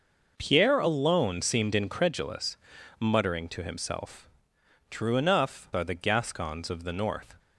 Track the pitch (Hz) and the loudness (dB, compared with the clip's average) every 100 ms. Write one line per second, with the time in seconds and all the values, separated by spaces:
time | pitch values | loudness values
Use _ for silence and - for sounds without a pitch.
0 | _ _ _ _ - 139 226 285 170 147 | _ _ _ _ 4 6 6 4 2 2
1 | 143 175 113 87 - 117 107 104 101 - | 4 4 2 0 0 0 2 0 0 0
2 | 175 135 71 - - - - - - - | -2 -2 -8 -6 -8 -8 -20 -20 -20 -4
3 | 110 110 98 85 82 - 85 82 - 85 | 2 2 2 -2 -6 -8 -8 -8 -6 -6
4 | - - - _ _ _ _ _ _ - | -8 -16 -20 _ _ _ _ _ _ -6
5 | 113 123 160 190 135 - - 92 82 85 | 0 2 4 2 2 -4 -6 -4 -2 -2
6 | 101 110 117 - 80 78 82 85 87 87 | 2 2 0 -6 -6 -6 -6 -6 -6 -4
7 | 107 76 - - _ | -4 -4 -10 -20 _